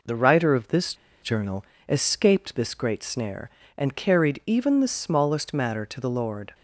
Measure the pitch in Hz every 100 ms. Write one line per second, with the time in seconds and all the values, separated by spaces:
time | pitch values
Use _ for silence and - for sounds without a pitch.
0 | - 117 127 165 165 131 - 165 - -
1 | _ _ - 113 101 95 - _ - 143
2 | - - 202 196 - - 113 - 120 107
3 | - - 107 98 - _ - - 139 -
4 | - 180 151 139 - 233 262 277 262 -
5 | - 151 147 151 - 147 120 110 107 -
6 | 123 123 117 104 101 -